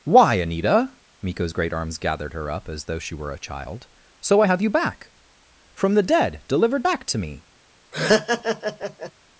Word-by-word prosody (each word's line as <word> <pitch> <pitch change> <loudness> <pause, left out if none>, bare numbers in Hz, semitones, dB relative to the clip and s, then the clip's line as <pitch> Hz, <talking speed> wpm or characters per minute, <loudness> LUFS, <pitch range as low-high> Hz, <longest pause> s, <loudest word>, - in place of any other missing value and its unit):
"Why, - - +8
Anita!" 95 - +1 0.3
Miko's 90 -3 -4
great 85 0 -2
arms 80 0 -5
gathered 80 -4 -4
her 80 -2 -7
up - - -7
as 75 -1 -9
though 80 - -5
she 85 - -8
were 75 -2 -8
a 70 - -9
child. - - -11 0.3
"So 200 +1 +5
I 215 - +8
have 185 -3 +4
you 220 - +2
back! 315 +9 -1 0.6
From 195 +1 +1
the 210 - +6
dead, 330 - +2
delivered 270 +7 +2
back 360 -2 0
to - - -1
me!" 75 -8 -8
90 Hz, 165 wpm, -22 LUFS, -, 0.6 s, Why